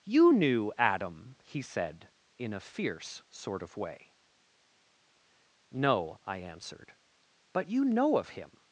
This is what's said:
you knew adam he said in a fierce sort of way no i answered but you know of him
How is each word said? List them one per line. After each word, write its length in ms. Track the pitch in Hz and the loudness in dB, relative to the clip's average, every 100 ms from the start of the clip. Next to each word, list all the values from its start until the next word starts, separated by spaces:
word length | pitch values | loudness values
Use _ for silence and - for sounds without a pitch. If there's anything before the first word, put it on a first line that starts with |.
you 300 | - 269 339 | 2 6 8
knew 420 | 262 147 120 104 - | 8 6 2 0 2
adam 580 | 117 95 92 80 110 131 | 2 2 -4 -10 -18 -20
he 180 | - 147 | -12 -10
said 460 | 123 110 85 82 - _ _ - | -6 -4 -4 -8 -20 _ _ -10
in 160 | 120 | -8
a 80 | 101 | -8
fierce 640 | - - 165 80 - - _ | -10 -6 -6 -6 -14 -18 _
sort 340 | - - 95 | -14 -8 -8
of 140 | 87 - | -8 -10
way 360 | 90 73 - _ _ _ _ _ _ _ _ _ _ _ _ _ _ _ _ | -10 -10 -20 _ _ _ _ _ _ _ _ _ _ _ _ _ _ _ _
no 480 | 127 139 110 80 - | -2 2 2 -2 -10
i 140 | - 95 | -10 -10
answered 560 | 90 82 - - - - _ _ _ _ _ | -10 -14 -16 -18 -20 -20 _ _ _ _ _
but 160 | 185 185 | -6 -2
you 160 | 247 | 0
know 320 | 277 226 294 220 | 2 2 2 2
of 120 | 85 | -2
him 300 | - 78 _ _ | -14 -16 _ _